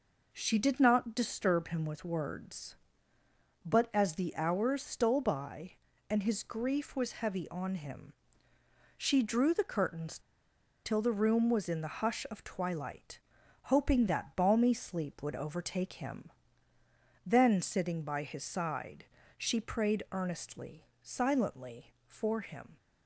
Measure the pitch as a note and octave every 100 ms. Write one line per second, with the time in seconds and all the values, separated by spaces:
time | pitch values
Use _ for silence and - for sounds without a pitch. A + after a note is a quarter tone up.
0 | _ _ _ - - A3 C4+ C4 C4 B3
1 | A#3 A3 A#3 - G3+ E3+ E3 E3 D#3 D3+
2 | F3 E3 C#3+ - - - - - _ _
3 | _ _ _ _ _ _ E3+ A3 A#3 G#3
4 | G3+ D#3 F3+ - D#3+ F3+ A#3 C#4 - -
5 | A3+ C4+ B3+ C#3 C#3 G#2+ F3 - _ _
6 | _ G#3+ G3 G3+ - A3 B3 C#4+ - C4+
7 | A#3+ - A3 F#3 - F3+ F#3+ F#3+ D3 -
8 | - - _ _ _ _ _ _ _ _
9 | - C#4 A3 A#3 C#4+ E4+ - - F#3 E3
10 | E3 - _ _ _ _ _ _ - G#3+
11 | A3+ G#3 A3 A3+ A#3 A3+ F#3 E3 D#3 -
12 | A3 - - G#3+ - - F3+ E3 B2+ -
13 | _ - _ _ _ _ - C#4 C#4 C4
14 | G#3+ C#3+ - - F#3 A3+ A#3+ A#3+ - F3
15 | D3 - D3 C#3+ D3+ E3+ E3+ F#3 F#3 -
16 | B2 G2+ - _ _ _ _ _ _ _
17 | _ _ F3+ A#3+ B3+ G3 - G3 F3 E3
18 | D3 C#3+ D3 F3+ - F#3+ E3 C#3+ - -
19 | - - - _ - A#3 - - G#3+ G#3
20 | - F#3+ F#3 E3 - - B2 D#3+ _ _
21 | - - B3+ C#4 G3 C3 B2+ A#2+ - _
22 | _ - G#3+ A3 - C#3+ - E3 _ _